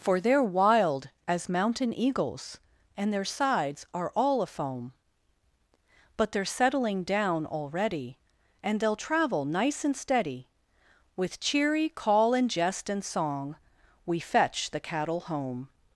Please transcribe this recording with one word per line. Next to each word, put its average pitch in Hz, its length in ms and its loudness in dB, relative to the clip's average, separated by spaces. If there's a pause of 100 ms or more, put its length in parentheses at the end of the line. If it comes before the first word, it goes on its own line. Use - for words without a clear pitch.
For 185 180 2
they're 247 220 4
wild 185 680 4 (180)
as 175 200 -2
mountain 226 460 0
eagles 196 640 -2 (380)
and 208 160 -2
their 196 100 -2
sides 190 720 -2
are 175 220 -4
all 262 260 2
afoam; 131 520 -6 (1200)
But 214 140 2
they're 196 120 -2
settling 240 600 0
down 185 420 0
already, 151 720 -4 (460)
And 214 160 -2
they'll 214 160 2
travel 247 500 0
nice 196 400 0
and 285 100 2
steady, 156 540 -2 (680)
With 185 240 -2
cheery 302 480 2
call 226 460 4
and 254 160 2
jest 175 400 -2
and 202 160 -4
song 143 520 -4 (460)
we 170 160 -2
fetch - 520 0
the 156 80 -4
cattle 160 400 -4
home. 135 500 -6 (260)